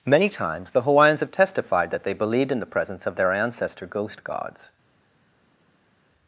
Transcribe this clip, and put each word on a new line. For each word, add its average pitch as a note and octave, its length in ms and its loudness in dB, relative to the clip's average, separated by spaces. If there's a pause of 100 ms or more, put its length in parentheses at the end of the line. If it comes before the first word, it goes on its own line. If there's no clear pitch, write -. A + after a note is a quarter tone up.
Many D#3+ 240 4
times F2 420 -6
the B2+ 100 2
Hawaiians D3 380 6
have C#3 100 -4
testified G2 600 0
that F2+ 120 -6
they G2 100 -4
believed A2+ 380 0
in B2+ 80 -2
the F#2 60 -6
presence F2+ 400 -6
of F#2+ 120 -4
their F#2+ 160 2
ancestor G2+ 520 -4
ghost G#2 400 -8
gods. - 480 -10 (1600)